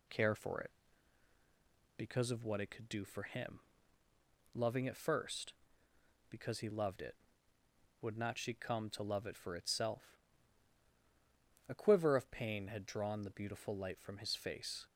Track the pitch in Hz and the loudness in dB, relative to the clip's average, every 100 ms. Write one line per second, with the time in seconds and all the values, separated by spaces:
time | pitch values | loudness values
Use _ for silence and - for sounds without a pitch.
0 | _ - 107 104 - 50 50 _ _ _ | _ 4 4 4 -2 -4 -6 _ _ _
1 | _ _ - _ _ _ _ _ _ - | _ _ -20 _ _ _ _ _ _ -8
2 | 110 127 120 120 113 101 101 - 113 104 | -2 0 0 0 0 -2 -2 -8 -6 -4
3 | 98 - 98 127 123 - - _ _ _ | -4 -6 -6 -6 -6 -10 -18 _ _ _
4 | _ _ _ _ - 120 120 127 127 - | _ _ _ _ -12 0 2 2 0 -2
5 | - 139 - - - - - - _ - | 2 2 0 -8 -8 -14 -20 -20 _ -20
6 | _ _ _ 117 - 110 110 107 101 92 | _ _ _ -6 -4 -2 -2 0 0 0
7 | 65 - - _ _ _ _ _ _ _ | -10 -10 -20 _ _ _ _ _ _ _
8 | 117 107 117 110 - 113 - 117 107 - | -6 -2 -2 -2 -4 -4 -2 -2 -2 -4
9 | 104 101 107 87 - 87 - - 113 107 | -2 -2 -2 -8 -6 -4 -2 0 0 -2
10 | - - _ _ _ _ _ _ _ _ | -10 -20 _ _ _ _ _ _ _ _
11 | _ _ _ _ _ - - - - 202 | _ _ _ _ _ -20 -10 2 8 10
12 | 160 135 - - 113 104 98 107 95 110 | 10 6 4 -4 -2 0 -2 -6 -4 -2
13 | 104 107 101 - 101 101 - 98 95 92 | 0 0 -4 -4 -6 -4 -4 -2 -2 -4
14 | - 101 107 - - 76 - - - | -8 -6 -2 -2 -2 -4 -6 -6 -10